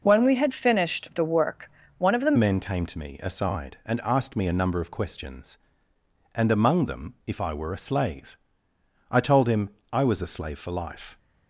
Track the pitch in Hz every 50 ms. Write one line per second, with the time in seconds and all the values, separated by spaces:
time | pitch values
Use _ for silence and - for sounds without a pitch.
0 | _ 202 202 220 240 262 269 247 285 277 - - - 247 226 202 175 165 - -
1 | - - - - 165 160 165 165 151 - - _ - - _ - - _ _ _
2 | 180 190 220 247 262 311 294 120 110 104 95 95 90 - 98 90 85 - - 82
3 | 73 71 69 71 - 95 - - 101 92 - 82 69 67 - - _ - 113 117
4 | - 107 123 135 - - - 110 95 87 85 92 92 92 87 87 82 - - -
5 | 104 85 - - - 67 65 65 - - - _ _ _ _ _ _ _ _ _
6 | _ _ _ _ _ _ _ - 113 110 110 104 107 123 165 180 143 87 64 62
7 | 71 - - _ _ - - - 101 82 78 73 78 80 95 - - - 135 139
8 | 139 92 71 67 - - - _ _ _ _ _ _ _ _ _ _ _ _ _
9 | _ _ - 123 - - 143 139 127 117 113 107 101 101 _ _ _ _ - 127
10 | 139 127 104 85 85 - - - 82 78 73 - - 90 87 90 85 82 - -
11 | - - - _ _ _ _ _ _